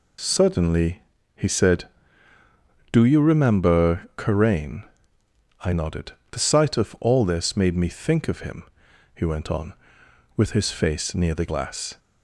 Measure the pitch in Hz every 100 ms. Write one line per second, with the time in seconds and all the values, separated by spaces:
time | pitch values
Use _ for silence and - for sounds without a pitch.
0 | _ - - - 190 - 85 85 85 85
1 | _ _ _ _ 101 - 95 87 - _
2 | _ _ _ _ _ _ _ _ _ 120
3 | 120 151 151 156 135 101 87 85 85 85
4 | - - - 101 113 87 73 73 - _
5 | _ _ _ _ _ _ 92 87 80 -
6 | - - _ 120 - 151 151 - 104 -
7 | 117 131 95 85 - - 92 87 85 -
8 | - 165 - 90 - - - _ _ _
9 | _ - 85 78 - 78 82 - _ _
10 | - _ _ - 104 107 - - 82 76
11 | - 92 87 80 82 76 67 - - -
12 | _ _